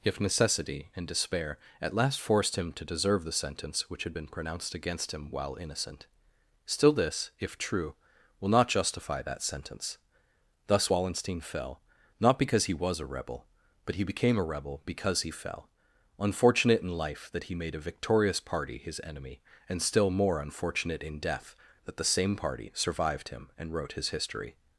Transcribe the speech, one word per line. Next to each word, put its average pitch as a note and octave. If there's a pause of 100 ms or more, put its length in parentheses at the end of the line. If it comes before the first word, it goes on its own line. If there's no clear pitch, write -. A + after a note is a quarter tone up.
If -
necessity F#2
and F2
despair D#2 (200)
at E2
last C3
forced -
him E2+
to -
deserve F2
the D#2+
sentence -
which -
had E2
been D#2+
pronounced E2
against F2
him D2+
while C#2
innocent, D2+ (580)
still -
this, F2 (100)
if -
true, D#2+ (440)
will G2
not A#2+
justify E2
that -
sentence. - (680)
Thus G2+
Wallenstein F2+
fell, C2 (400)
not B2+
because A2
he F#2
was F2
a D2+
rebel, B1+ (380)
but -
he F#2+
became A#2
a F#2+
rebel C#2+
because F#2
he D#2+
fell. - (500)
Unfortunate A#2
in F2+
life D2+
that -
he F2+
made E2
a D#2
victorious G#2
party C#2+
his -
enemy, C#2 (280)
and F#2
still G2+
more F#2
unfortunate E2
in D2+
death, D2+ (300)
that -
the -
same F#2+
party B1
survived D#2
him C2+
and E2
wrote D#2
his -
history. - (220)